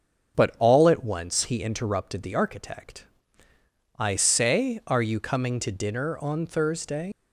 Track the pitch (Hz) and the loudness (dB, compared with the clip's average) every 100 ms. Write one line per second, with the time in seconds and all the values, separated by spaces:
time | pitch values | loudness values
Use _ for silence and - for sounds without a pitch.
0 | _ _ _ - 113 - 113 135 165 160 | _ _ _ 2 2 4 6 8 6 4
1 | 113 90 87 - - 117 104 107 110 95 | -2 -6 -4 -4 -2 -4 -2 -4 -2 -2
2 | - 98 95 113 214 - - - - - | -4 -8 -4 -2 -2 -6 -14 -14 -14 -20
3 | - _ _ _ - _ _ _ _ - | -20 _ _ _ -20 _ _ _ _ -4
4 | 107 98 - - 120 170 262 226 - 123 | -2 2 2 4 2 2 0 -6 -2 0
5 | 113 110 - 131 127 123 120 98 104 113 | 0 -2 -2 -2 -2 -2 -4 -4 -4 -2
6 | 151 151 143 151 160 160 156 165 - 147 | -6 -4 -4 -4 -4 -2 -2 -2 -6 -6
7 | 180 - _ | -8 -12 _